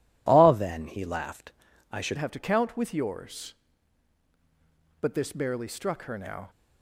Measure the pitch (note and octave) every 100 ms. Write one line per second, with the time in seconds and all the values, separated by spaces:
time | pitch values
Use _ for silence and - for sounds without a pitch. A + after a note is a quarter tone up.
0 | _ _ - C#3+ E3 A2+ F#2+ E2 D#2+ G2+
1 | F2 E2+ D2 - - _ - _ _ G#2
2 | - C#3+ D3 - - G#3+ A#3 - A#3 D#3+
3 | A#2 F2+ F2+ - - - _ _ _ _
4 | _ _ _ _ _ _ _ _ _ _
5 | C#3+ - C#3 E3+ C3 B2 A#2 - G3 E3
6 | - A2 F#2+ G2+ F#2+ _ _ _